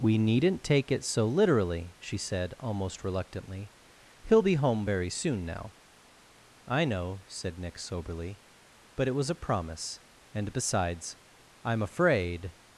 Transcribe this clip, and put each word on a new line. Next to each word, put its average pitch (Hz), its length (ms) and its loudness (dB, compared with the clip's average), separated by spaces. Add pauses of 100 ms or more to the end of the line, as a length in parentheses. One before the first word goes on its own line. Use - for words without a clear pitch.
"We 110 160 4
needn't 120 460 4
take 143 280 2
it 127 140 -2
so 110 220 2
literally," 107 720 2
she - 180 -8
said 90 420 -4
almost 101 440 -4
reluctantly. 95 680 -6 (540)
"He'll 220 180 6
be 185 140 4
home 117 320 2
very 92 260 0
soon 110 340 -2
now." 85 280 -8 (960)
"I 143 160 2
know," 95 420 -2
said 87 320 -8
Nick 87 200 -8
soberly, 87 600 -6 (560)
"but 131 140 0
it - 20 0
was 135 180 -2
a 170 60 -2
promise, 82 640 -4 (340)
and 104 200 -4
besides, 90 640 -2 (480)
I'm 113 180 0
afraid." 92 680 0 (240)